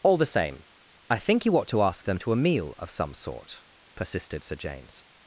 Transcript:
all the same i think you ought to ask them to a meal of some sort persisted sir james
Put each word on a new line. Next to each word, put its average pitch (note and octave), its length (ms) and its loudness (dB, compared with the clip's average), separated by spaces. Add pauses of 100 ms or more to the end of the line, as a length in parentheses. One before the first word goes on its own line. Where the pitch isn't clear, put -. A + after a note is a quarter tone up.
all F#3 140 8
the D#3 80 4
same D2+ 380 -2 (460)
i A#2 100 2
think A#3 260 2
you G#3+ 100 4
ought C3 120 2
to G#2+ 160 2
ask F2+ 220 0
them F#2+ 120 0
to A2+ 140 -2
a A2+ 60 4
meal B2+ 400 0
of E2+ 120 -10
some D2+ 240 -4
sort - 520 -10 (320)
persisted - 480 -6
sir D#2 120 -6
james C#2 520 -12 (180)